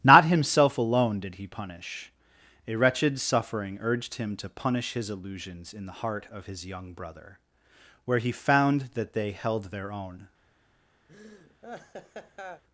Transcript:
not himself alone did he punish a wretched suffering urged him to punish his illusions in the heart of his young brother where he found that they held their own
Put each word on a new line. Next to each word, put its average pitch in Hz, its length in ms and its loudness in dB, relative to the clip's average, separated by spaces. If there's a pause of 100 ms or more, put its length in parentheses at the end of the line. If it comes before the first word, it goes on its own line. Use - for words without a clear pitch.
not 151 220 12
himself 156 520 4
alone 117 420 2
did 92 160 -8
he 98 100 -12
punish 90 640 -14 (560)
a 113 80 -4
wretched 127 460 2
suffering 104 580 -2
urged 120 360 -2
him 104 220 -4
to 98 120 -10
punish 123 440 -2
his 107 180 -4
illusions 92 640 -10
in 104 100 -10
the 92 160 -12
heart 107 280 -6
of 101 160 -14
his 92 180 -12
young 92 300 -12
brother 82 440 -14 (680)
where 123 120 2
he 120 140 0
found 139 640 4
that 110 180 -4
they 104 200 -2
held 101 400 -4
their 101 200 -8
own 95 360 -12 (2500)